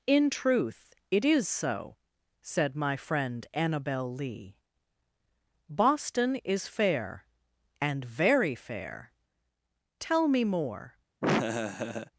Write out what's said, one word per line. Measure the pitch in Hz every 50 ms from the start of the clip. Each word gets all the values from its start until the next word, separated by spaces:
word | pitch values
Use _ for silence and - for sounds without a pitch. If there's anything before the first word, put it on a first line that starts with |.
| _
"In | - 277 294 294 285
truth | - - - 262 254 233 143 113 180 - _ _ - _ _ _
it | 190 202 202
is | 285 320 285 196
so," | - - - - 135 110 98 - - - _ _ _ _ _ _ _ _ _
said | _ - - 175 151 139 131
my | 151 147 143 139
friend | 131 - - 165 143 139 127 120 120 113 - -
Annabel | 147 165 160 160 147 135 143 135 131 131 123
Lee. | 123 131 143 131 107 113 104 92 - _ _ _ _ _ _ _ _ _ _ _ _ _ _ _ _ _ _ _ _ _ _ -
"Boston | 147 160 214 254 302 294 - - - 240 240 254 269
is | 262 _ - 190 196 -
fair, | - - - 214 190 160 123 107 90 85 87 _ _ _ _ _ _ _ _ _ _ _ _
and | 147 147 143 139 127
very | 120 113 123 160 208 285 277 214 151 123
fair. | - - - 117 98 85 71 55 55 - _ _ _ _ _ _ _ _ _ _ _ _ _ _ _ _ _ _ _
Tell | - - 330 330 330 302
me | 269 254 233
more." | 208 190 175 151 123 101 95 - - _ _ _ _ _ _ - - - - - 113 113 120 110 107 - - 120 113 110 113 110 - _